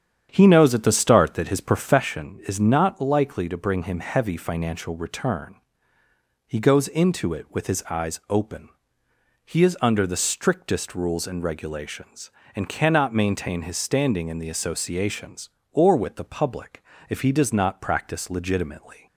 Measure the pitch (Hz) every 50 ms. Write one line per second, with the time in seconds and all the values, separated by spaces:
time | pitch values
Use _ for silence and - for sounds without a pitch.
0 | _ _ _ _ _ _ - - 196 196 175 160 156 135 117 113 110 113 107 -
1 | - - 120 101 80 76 - - 85 - 101 87 - - 113 - - - 147 131
2 | - - - 87 76 - - - - - 98 98 104 107 131 147 185 196 - -
3 | 135 139 147 147 139 - - - 90 85 90 85 - 104 95 90 82 92 87 82
4 | - - - 131 120 107 85 82 - - 85 85 82 82 82 - - 92 82 80
5 | 85 - - - - 131 101 76 69 - - _ _ _ _ _ _ _ _ _
6 | _ _ _ _ _ _ _ _ _ _ - 110 110 139 139 143 135 - - 160
7 | 175 185 - - - 87 80 73 - _ - 92 - - 98 - - - 85 82
8 | 82 82 - - _ - 101 107 107 _ - 92 85 - _ _ _ _ _ _
9 | _ _ _ _ _ _ _ _ _ _ - 160 175 180 170 - 123 120 113 104
10 | 98 90 90 - - - - - - 190 175 - _ - 98 85 - - - 90
11 | 87 87 85 85 - - 90 87 85 85 80 76 - 78 76 76 76 - - -
12 | 78 _ _ - - - _ _ _ - _ 107 101 - - - 156 160 160 156
13 | 139 127 110 110 104 101 98 - - 90 87 87 82 87 82 - - - 135 135
14 | 143 135 107 87 82 82 82 82 80 80 80 - - 87 80 - - - 85 90
15 | 101 107 - - - - 92 - - _ _ _ _ _ _ 147 165 196 185 123
16 | 95 82 - - - _ - - 156 131 113 69 - - - - _ _ - -
17 | - _ 113 - - 135 139 151 143 117 113 104 95 95 - _ - - 82 76
18 | - - 82 - - - 90 90 85 92 95 92 85 73 78 78 _ - - -
19 | _ _ _